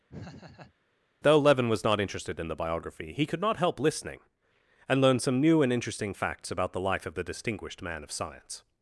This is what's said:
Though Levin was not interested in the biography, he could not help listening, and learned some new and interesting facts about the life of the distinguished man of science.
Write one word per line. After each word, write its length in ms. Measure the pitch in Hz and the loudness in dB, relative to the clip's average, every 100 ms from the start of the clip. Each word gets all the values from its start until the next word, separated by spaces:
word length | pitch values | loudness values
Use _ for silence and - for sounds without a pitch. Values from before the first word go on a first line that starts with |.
| _ 131 - - 170 - - _ _ _ _ _ | _ -16 -16 -18 -20 -20 -20 _ _ _ _ _
Though 160 | 139 151 | 4 6
Levin 300 | 143 131 120 | 6 4 4
was 160 | 107 | 2
not 160 | 113 104 | 2 2
interested 380 | 95 92 - 85 | 0 -4 -8 -8
in 100 | 82 | -6
the 60 | |
biography, 580 | 78 82 82 80 - 80 | -4 -4 -4 -6 -12 -12
he 120 | - | -4
could 160 | 156 165 | -4 -2
not 160 | 208 220 | -2 0
help 220 | 175 - | -2 0
listening, 400 | 151 - - 65 _ _ _ _ _ _ - | -2 -2 -10 -14 _ _ _ _ _ _ 0
and 120 | 135 | 4
learned 200 | 135 127 | 6 4
some 180 | - 127 | 2 2
new 220 | 156 160 | 4 6
and 80 | 131 | 4
interesting 420 | 123 117 - 107 | 0 -2 -6 -8
facts 380 | 90 87 - - | -4 -4 -4 -8
about 220 | 95 92 | -4 -2
the 80 | 92 | -2
life 260 | 95 90 92 | -2 -2 -4
of 80 | |
the 80 | 90 | -6
distinguished 580 | 87 85 - 101 78 - | -6 -6 -6 -6 -10 -10
man 220 | 90 80 | -10 -10
of 80 | 71 | -10
science. 520 | - 87 65 _ - _ _ | -10 -10 -10 _ -18 _ _